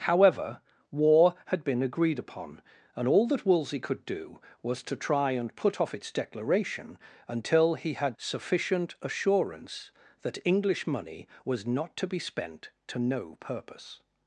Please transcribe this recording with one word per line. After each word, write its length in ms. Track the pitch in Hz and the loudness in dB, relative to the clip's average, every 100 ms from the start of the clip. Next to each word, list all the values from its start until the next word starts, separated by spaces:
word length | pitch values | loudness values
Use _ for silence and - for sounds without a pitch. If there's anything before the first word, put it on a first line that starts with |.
However, 600 | - 180 196 120 85 - _ _ _ | 2 6 6 6 -8 -10 _ _ _
war 460 | 143 151 156 175 175 - | 2 6 8 8 4 -4
had 160 | 175 | -2
been 200 | 143 123 | 0 0
agreed 340 | 131 131 165 131 | 0 2 0 0
upon, 460 | - - 82 - _ - _ | -6 -12 -12 -14 _ -20 _
and 120 | - 123 | -2 4
all 200 | 175 233 | 4 4
that 180 | 277 | 0
Wolsey 340 | 190 175 139 143 | 4 2 2 -6
could 240 | - 123 | -4 -6
do 340 | - 90 80 82 - - | -4 -6 -6 -16 -20 -10
was 180 | 120 123 | -6 -6
to 120 | - | -4
try 360 | 135 - 143 139 | -6 0 0 2
and 240 | 127 120 | 0 -4
put 240 | - 208 - | -2 -2 0
off 140 | 165 | -2
its 180 | 104 - | -4 -6
declaration 840 | - - 113 113 190 202 - 151 - - - - | -6 -6 -8 0 0 0 -8 -12 -18 -20 -20 -6
until 480 | 120 - 160 165 | -6 2 4 4
he 180 | 151 160 | 2 -4
had 240 | 143 143 117 | -2 -4 -4
sufficient 760 | - 120 - 180 - 180 175 - | -8 -8 -2 -2 2 -2 -2 -6
assurance 880 | 139 - 196 196 113 80 82 - - _ - _ | -8 -2 2 2 0 -6 -14 -14 -16 _ -20 _
that 160 | 123 - 175 | -6 -2 2
English 400 | 190 196 170 - | 2 2 -2 -2
money 420 | 127 82 80 - - - | -4 -6 -14 -16 -10 -4
was 200 | 123 110 | -4 -2
not 300 | 127 165 - | -2 -4 -6
to 100 | 180 | -6
be 140 | 185 | -6
spent 500 | - - 85 80 - _ - | -6 -8 -8 -12 -20 _ -10
to 100 | 123 | -2
no 380 | 120 131 82 78 | -2 -2 -6 -14
purpose. 600 | - 117 - - - - _ _ | -10 -10 -10 -20 -20 -20 _ _